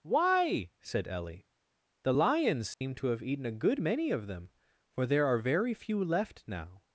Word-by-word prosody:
"Why," 355 - +3
said - - -3
Ellie, 90 0 -8 0.6
"the 130 - +2
lions 155 - +3
seem 130 0 -6
to 130 - -3
have 115 -2 -1
eaten 135 +1 -4
a 120 - -2
good 110 - +1
many 310 +8 0
of 105 - -2
them, 90 -2 -10 0.4
for 130 - -1
there 145 +2 +4
are 125 -3 +3
very 165 - +1
few 215 -2 -2
left 180 +5 -2
now." 90 -1 -10
130 Hz, 180 wpm, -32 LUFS, -, 0.6 s, there